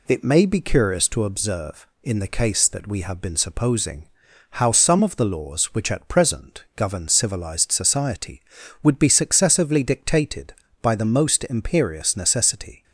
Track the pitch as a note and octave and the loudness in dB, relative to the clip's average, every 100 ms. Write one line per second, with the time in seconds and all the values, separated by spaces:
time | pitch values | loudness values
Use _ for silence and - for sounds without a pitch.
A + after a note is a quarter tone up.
0 | - B2+ B2+ D#3 G3 F#3+ - C#3+ G2+ F2+ | -2 -2 4 4 4 0 2 4 4 0
1 | - A#2+ G#2 G2 G#2+ F2 D2+ - - _ | -2 -2 -4 -4 -4 -4 -8 -14 -20 _
2 | - G#2+ G2 - A#2 G2 - G2 G2 G2+ | -4 -4 -2 0 0 2 0 -2 -6 -6
3 | F2+ F2+ F#2+ D#2+ - - A#2+ A#2 F2 D2 | -6 -8 -6 -4 -4 -2 -2 -2 -4 -8
4 | - _ _ - _ - A#2+ - - F3+ | -16 _ _ -20 _ -2 2 4 4 4
5 | G#3+ - A2 E2 D2+ D#2 - A2+ - G2 | 2 0 -2 -2 -8 -6 -4 -4 -4 -6
6 | _ F3 E3+ - - - - - G2+ F#2+ | _ 2 2 -2 -14 -20 -20 -6 -4 -4
7 | E2 - A2 F#2+ E2 E2+ - - F#2 C#3+ | 0 0 0 -4 -8 -4 -2 0 0 0
8 | C#3+ G2+ - C#2 _ - - - D3+ C#3 | -2 -6 -10 -14 _ -20 -20 2 2 4
9 | C#3+ - D#3 - F#3 - D3+ D3+ B2+ C3+ | 2 2 2 2 4 2 2 0 0 -2
10 | - D#3+ C#3+ - C2+ - _ _ A2 A2 | 0 0 0 -8 -14 -20 _ _ 0 2
11 | A2 B2+ D3+ - - A#2 - F3 G#2+ D#2 | 2 2 2 0 -2 -6 -2 0 0 -4
12 | - - F2 A#2+ - - - - _ | -4 -2 -2 0 0 -2 -12 -18 _